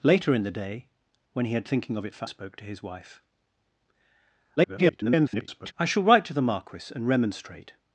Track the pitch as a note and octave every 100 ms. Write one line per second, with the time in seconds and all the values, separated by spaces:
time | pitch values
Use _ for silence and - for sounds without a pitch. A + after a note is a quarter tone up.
0 | C#3 F#3 D#3+ B2 G2+ G2+ G2 A2 - _
1 | _ _ _ B2+ A#2+ A#2 G#2 B2+ - A2
2 | G2+ - A2 - G2 - G#2 G2+ G2 F2+
3 | F#2 - _ _ _ _ _ _ _ _
4 | _ _ _ _ _ - F#3 F#3+ F3 -
5 | - E3 D3 - - - F#2 - E3+ G#3+
6 | F#3+ A#3 E3+ C#3+ B2 G2 - G#2 - B2
7 | A#2 C3 A2 - - D#2+ - - _